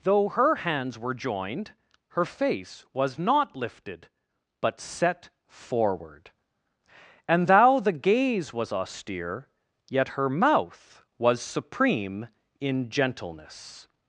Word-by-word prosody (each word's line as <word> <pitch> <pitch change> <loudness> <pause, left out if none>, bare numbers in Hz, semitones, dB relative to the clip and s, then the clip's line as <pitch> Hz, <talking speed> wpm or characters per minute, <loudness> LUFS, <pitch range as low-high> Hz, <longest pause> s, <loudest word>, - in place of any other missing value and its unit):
Though 200 +2 +4
her 250 +10 +4
hands 140 - -3
were 125 +3 -4
joined, 110 - -6 0.4
her 175 0 0
face 160 - -4
was 135 +1 -1
not 270 - +2
lifted, - - -10 0.5
but - - -2
set 175 0 -2 0.2
forward; 95 - -4 1.0
and 170 +2 +3
thou 245 +8 +9
the 210 0 +2
gaze 200 - +1
was 115 -3 -4
austere, 90 -2 -7 0.4
yet 130 +1 +1
her 135 -1 -1
mouth 130 - +1
was 120 +1 +3
supreme 120 - -2 0.3
in 130 -3 -2
gentleness. 110 - -5
135 Hz, 110 wpm, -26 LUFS, -, 1.0 s, thou